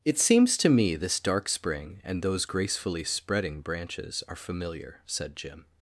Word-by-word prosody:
"It 150 -1 +1
seems 245 +5 +7
to 180 - +5
me 110 - +5
this 90 +3 0
dark - - -1
spring 75 +6 -3
and 90 -1 -6
those 95 -1 0
gracefully 95 -3 -3
spreading 95 -3 -2
branches 85 +3 -6
are - - -10
familiar," 85 -2 -9
said - - -5
Jim. 75 +3 -12
90 Hz, 165 wpm, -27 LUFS, 80-100 Hz, -, seems